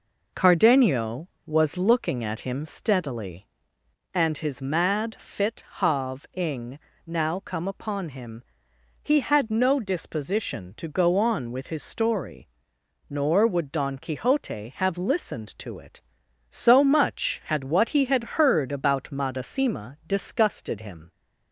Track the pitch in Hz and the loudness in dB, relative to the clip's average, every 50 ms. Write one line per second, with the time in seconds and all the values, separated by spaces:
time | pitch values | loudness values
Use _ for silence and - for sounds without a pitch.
0 | _ _ _ _ _ _ _ - - 180 175 160 214 226 254 277 262 185 139 120 | _ _ _ _ _ _ _ 2 4 4 6 8 6 6 8 6 6 4 4 2
1 | 113 110 117 135 175 _ _ _ _ 160 151 156 156 147 - 180 180 208 240 240 | 0 -2 -4 -6 -8 _ _ _ _ 0 2 2 2 2 0 0 4 4 4 4
2 | - - 135 123 117 107 110 - - 131 123 139 151 - - - _ - 202 185 | 2 -2 -2 -2 -2 -2 -4 -4 -4 -4 -4 -4 -6 -8 -12 -4 _ 2 2 2
3 | 170 139 123 117 104 92 85 90 _ _ _ _ _ _ _ _ _ _ _ _ | 0 -2 -6 -4 -6 -6 -8 -12 _ _ _ _ _ _ _ _ _ _ _ _
4 | _ _ _ 185 165 160 156 - 156 151 131 - 131 135 151 165 175 185 202 214 | _ _ _ 0 0 0 0 -2 -2 -4 -4 -4 -4 -2 0 0 0 0 0 -2
5 | 220 226 220 - - - - - 202 220 _ - - - - - 202 170 147 135 | -4 -6 -8 -14 -20 -18 -2 -2 -2 -2 _ -6 -20 -20 -4 0 2 2 2 0
6 | 131 131 131 139 - - _ 185 180 160 143 123 117 120 135 - _ _ _ _ | -2 -4 -6 -8 -12 -10 _ -4 -2 -2 -2 -4 -6 -8 -10 -12 _ _ _ _
7 | _ 165 165 165 156 156 165 190 _ - 190 165 170 190 196 _ - 220 202 202 | _ -6 -2 -2 0 0 -2 -4 _ -6 -6 -4 -4 -4 -6 _ -6 -4 -4 -4
8 | 185 156 123 131 123 117 110 117 _ _ _ _ _ _ _ _ _ _ _ _ | -4 -6 -6 -8 -8 -8 -10 -12 _ _ _ _ _ _ _ _ _ _ _ _
9 | _ - 302 302 233 - 294 294 262 214 220 226 254 262 285 285 208 190 190 165 | _ 2 2 2 2 2 2 2 2 2 0 2 2 2 2 0 0 -2 -4 -4
10 | - - - 151 139 151 190 220 - - - 110 90 90 - - - 156 - 190 | -4 -4 -4 -4 -2 0 -2 -2 -2 -2 -6 -6 -8 -10 -10 -8 -10 -2 0 2
11 | 175 175 180 196 214 240 220 160 123 117 120 127 135 - 160 151 - - - - | 2 4 4 4 2 2 0 0 -4 -4 -6 -8 -6 -6 -6 -6 -6 -8 -2 0
12 | 226 233 226 185 127 90 73 64 - _ _ _ _ _ _ _ _ _ _ _ | 0 0 2 -2 -4 -6 -12 -14 -18 _ _ _ _ _ _ _ _ _ _ _
13 | _ _ 143 143 143 151 160 196 220 226 185 175 160 139 - 160 139 139 135 135 | _ _ -4 0 2 4 4 4 4 4 2 0 -2 0 -2 -2 0 0 -2 -6
14 | - - 151 - - 247 294 294 - - 120 107 104 120 - - 190 190 170 180 | -6 -6 -6 -2 2 2 2 2 0 -6 -8 -8 -8 -10 -4 -2 -2 0 0 -2
15 | 180 208 302 349 - - 151 117 107 - - - - 127 104 85 - - - - | 0 0 0 -2 -2 -6 -8 -8 -8 -10 -12 -10 -8 -8 -8 -8 -12 -14 -20 -20
16 | _ _ _ _ _ _ _ _ _ _ - - - 233 247 269 285 277 285 311 | _ _ _ _ _ _ _ _ _ _ -12 0 6 6 6 8 6 6 4 4
17 | 220 117 - - - - - - - - 156 143 135 135 151 180 233 - - 294 | 2 2 -2 -4 -6 -6 -6 -6 -4 -4 -4 -2 -2 0 2 2 2 2 2 0
18 | 269 233 269 247 226 - - - 311 269 208 160 135 123 143 135 135 143 139 135 | 2 2 0 -2 -2 -4 2 2 4 4 4 2 0 0 -4 0 2 2 2 0
19 | - - 143 135 139 131 127 131 123 - - - 269 254 175 110 104 117 143 _ | -2 -6 -4 -2 -2 -2 -2 -4 -8 -6 -2 0 0 0 0 -4 -6 -10 -14 _
20 | _ 160 196 196 - - - - 220 208 - - _ - 117 101 107 107 87 80 | _ -2 -2 -2 -2 -4 2 2 2 2 2 -6 _ -6 -6 -4 -6 -10 -10 -12
21 | 80 87 _ _ _ _ _ _ _ _ | -16 -20 _ _ _ _ _ _ _ _